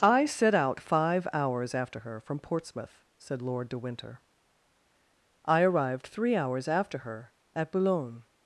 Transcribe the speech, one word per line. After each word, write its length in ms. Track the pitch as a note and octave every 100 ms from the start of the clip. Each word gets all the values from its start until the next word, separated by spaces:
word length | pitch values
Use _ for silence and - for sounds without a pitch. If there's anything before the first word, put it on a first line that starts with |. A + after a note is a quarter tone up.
"I 220 | G3+ B3+
set 300 | D4 - A3
out 240 | G3+ C3+ -
five 480 | - D#3+ D#3+ F#3 F3
hours 440 | D3+ C3+ B2 B2
after 240 | C3 B2+ A2+
her 200 | A2+ A2
from 200 | - D3
Portsmouth," 640 | - E3 - A#2+ A2+ _ _ _
said 220 | - C3+
Lord 280 | B2 B2 A#2+
de 80 | B2
Winter. 460 | B2 A#2+ A2 B2 _ _ _ _ _ _ _ _ _ _ _ _
"I 160 | - D#3+
arrived 460 | F#3 F3 C3+ C3 -
three 280 | - A#3+
hours 320 | A3 C3 B2+ C3
after 320 | E3 G3+ C#3
her 340 | A#2 A2 A#2+ _ _
at 180 | D#3+ D#3+
Boulogne. 540 | F#3+ F#3+ F3+ B2+ A#2 _ _